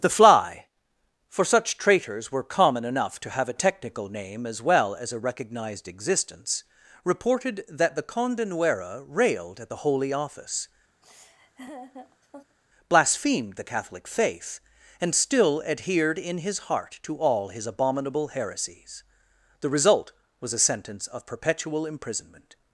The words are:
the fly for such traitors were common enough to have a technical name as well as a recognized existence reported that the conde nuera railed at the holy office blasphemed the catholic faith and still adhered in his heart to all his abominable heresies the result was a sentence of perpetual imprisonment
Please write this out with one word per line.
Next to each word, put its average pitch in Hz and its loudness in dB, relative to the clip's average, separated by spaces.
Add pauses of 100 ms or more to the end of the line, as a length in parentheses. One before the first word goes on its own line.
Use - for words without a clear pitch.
the 180 4
fly 180 8 (640)
for 185 0
such - 2
traitors 117 2
were 135 -2
common 131 4
enough 120 -2
to - -10
have 131 -2
a 123 -6
technical 120 -2
name 104 -10
as 110 -8
well 117 4
as 120 -10
a 117 -8
recognized 113 -8
existence 101 -4 (420)
reported 233 0
that 156 0
the 151 -2
conde 240 -4
nuera 143 -2
railed 131 0
at 117 -16
the - -10
holy 135 2
office - -6 (2250)
blasphemed 165 2
the - -10
catholic - -8
faith - -4 (380)
and 175 -2
still 170 4
adhered 160 0
in 180 -6
his 190 -8
heart 123 -2
to 151 -8
all 120 2
his 104 -10
abominable 135 -2
heresies - -8 (560)
the 151 -2
result 143 4 (280)
was 117 -6
a 117 -4
sentence 107 -2
of - -12
perpetual 156 -4
imprisonment - -10 (180)